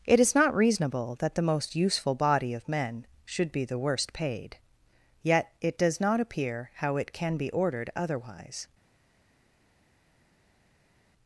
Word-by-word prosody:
It 240 - +7
is 245 -1 +7
not 295 -1 +6
reasonable 140 - +2
that 155 -1 -2
the 175 - +1
most 155 -3 0
useful 165 -6 +2
body 135 -3 +2
of 120 +5 -10
men 125 -6 -3 0.2
should 180 -5 -2
be 135 -3 -2
the 125 +1 -5
worst 135 -1 -1
paid; 135 - -6 0.7
yet 165 0 +3
it 165 0 -2
does 170 -1 +2
not 215 +4 +2
appear 125 - -5
how 145 -1 -2
it 140 - -3
can 165 -2 -3
be 140 -3 -4
ordered 170 -10 -1
otherwise. 135 - -6
150 Hz, 145 wpm, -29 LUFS, 125-175 Hz, 0.7 s, It